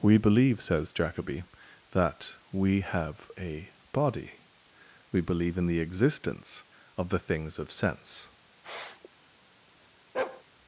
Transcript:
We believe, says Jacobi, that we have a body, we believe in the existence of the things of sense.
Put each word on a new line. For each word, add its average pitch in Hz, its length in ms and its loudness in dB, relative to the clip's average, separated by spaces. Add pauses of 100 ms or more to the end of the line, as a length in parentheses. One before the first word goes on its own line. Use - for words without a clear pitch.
We 107 160 8
believe, 110 440 4
says 76 340 -2
Jacobi, 82 500 -4 (460)
that - 460 0 (180)
we 98 260 4
have 80 580 -4
a 87 340 -10 (220)
body, 131 480 -2 (680)
we 95 100 2
believe 85 360 0
in 90 80 0
the 85 140 2
existence - 840 -2 (320)
of 90 120 -4
the 90 100 0
things 78 380 -4
of 78 140 -8
sense. - 600 -6 (2250)